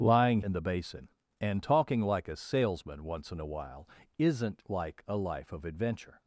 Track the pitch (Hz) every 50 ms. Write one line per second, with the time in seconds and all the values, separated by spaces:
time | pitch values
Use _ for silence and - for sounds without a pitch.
0 | 107 110 117 117 123 123 117 107 101 101 92 90 80 95 90 90 87 - - 78
1 | - - _ _ _ _ _ _ 107 104 98 98 - - 139 156 147 - 135 117
2 | 104 101 101 92 - - 78 - - - - 131 123 107 90 82 - - 73 73
3 | 78 80 82 80 76 - 92 82 76 76 76 76 71 67 65 67 - _ - -
4 | - _ _ - 156 165 151 113 117 107 92 - _ - 104 92 85 80 - -
5 | - - 104 104 98 87 78 71 - - 87 78 71 85 80 82 113 117 113 -
6 | - - - - _